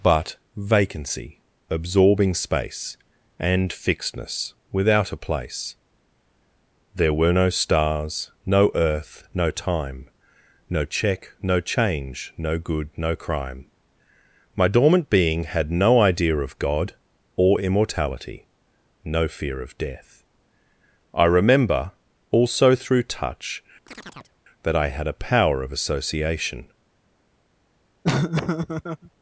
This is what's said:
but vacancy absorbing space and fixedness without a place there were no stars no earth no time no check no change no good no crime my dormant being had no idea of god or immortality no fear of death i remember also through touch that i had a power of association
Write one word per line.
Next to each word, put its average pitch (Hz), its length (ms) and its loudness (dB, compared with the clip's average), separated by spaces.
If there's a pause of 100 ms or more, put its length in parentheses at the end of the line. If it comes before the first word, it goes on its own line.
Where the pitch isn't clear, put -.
but 80 340 2 (180)
vacancy 101 880 -2 (260)
absorbing 95 640 4
space - 640 -6 (420)
and 92 320 0
fixedness - 840 -6 (180)
without 101 400 2
a 98 60 -8
place - 580 -8 (1200)
there 80 180 2
were 80 180 4
no 92 200 4
stars 78 800 -2 (120)
no 98 300 4
earth 78 520 -2 (100)
no 85 160 0
time 69 580 -6 (640)
no 80 140 0
check - 480 -4 (100)
no 92 180 2
change 78 760 -4
no 80 220 -4
good 78 400 -4
no 82 180 -4
crime 67 540 -8 (880)
my 92 120 2
dormant 143 440 4
being 82 320 2
had 80 260 -2
no 101 320 4
idea 90 340 2
of 69 240 -6
god 76 360 -2 (400)
or 95 260 4
immortality 92 840 -2 (580)
no 80 220 0
fear 67 340 -6
of - 160 -14
death - 460 -12 (880)
i 85 120 4
remember 90 680 2 (400)
also 120 440 4
through 127 280 0
touch - 600 -8 (1000)
that 82 140 0
i 76 120 2
had 73 200 -4
a 76 40 -4
power 82 500 2
of 65 100 -8
association 76 1000 -4 (2500)